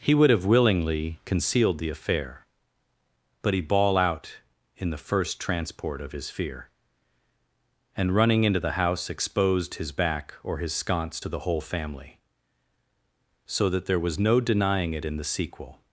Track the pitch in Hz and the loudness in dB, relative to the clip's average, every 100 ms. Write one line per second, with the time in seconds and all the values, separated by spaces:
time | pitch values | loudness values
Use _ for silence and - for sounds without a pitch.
0 | - 147 147 107 92 120 120 92 80 78 | 4 6 6 6 6 6 6 4 2 0
1 | 80 80 - 92 - 127 107 78 80 73 | -4 -8 -2 0 2 2 2 2 -4 -6
2 | - 82 65 69 _ _ _ _ _ _ | -2 -2 -4 -14 _ _ _ _ _ _
3 | _ _ _ _ 110 95 76 101 101 95 | _ _ _ _ -2 -2 2 2 4 4
4 | 90 80 - - _ _ _ - 90 76 | 2 0 -10 -20 _ _ _ -6 -4 -4
5 | - 101 87 - - 87 82 - 80 71 | -2 -2 -2 -6 -4 -4 -4 -6 -8 -6
6 | 71 71 - - 80 64 - _ _ _ | -8 -8 -10 -6 -6 -8 -16 _ _ _
7 | _ _ _ _ _ _ _ _ _ - | _ _ _ _ _ _ _ _ _ -2
8 | 92 98 113 110 110 92 80 92 87 90 | 0 4 4 4 2 2 -2 0 0 0
9 | - 82 - - 98 92 87 - 82 69 | -6 -8 -4 0 2 2 -2 -8 -8 -2
10 | 85 78 - - 104 78 82 - - 87 | -2 -2 -8 -12 -8 -6 -4 -6 -2 -2
11 | 82 - 82 76 90 80 - 85 78 69 | -2 -8 -8 -6 -2 -4 -2 -6 -6 -10
12 | - _ _ _ _ _ _ _ _ _ | -14 _ _ _ _ _ _ _ _ _
13 | _ _ _ _ - - 101 90 90 90 | _ _ _ _ -10 0 2 2 0 0
14 | 85 80 104 123 113 101 98 98 85 78 | 0 0 2 2 2 0 2 0 -2 -4
15 | 76 76 76 - 85 - 65 - _ | -4 -6 -6 -4 -6 -6 -16 -16 _